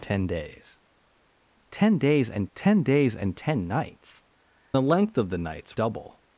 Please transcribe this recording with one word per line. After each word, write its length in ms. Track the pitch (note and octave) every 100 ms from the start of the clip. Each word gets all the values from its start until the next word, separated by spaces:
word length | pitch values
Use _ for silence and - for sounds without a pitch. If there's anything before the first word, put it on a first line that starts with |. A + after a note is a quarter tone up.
Ten 240 | - G2
days 540 | F#2 E2+ D2 - - - _ _ _ _ _ _ _ _ _
ten 300 | - G#3+ F3+
days 280 | C#3 D3 A2+
and 220 | G2+ F#2+
ten 320 | - G3 G#3
days 300 | B2 C#3+ C3+
and 220 | G#2 G2
ten 320 | - - D3 F2
nights! 560 | B2 - - - - _ _ _ _ _
The 80 | C3+
length 340 | C3+ E3+ G#3 -
of 140 | F#2+
the 80 | F2+
nights 400 | E2 D#2 -
double... 520 | - A2+ G#2+ - - _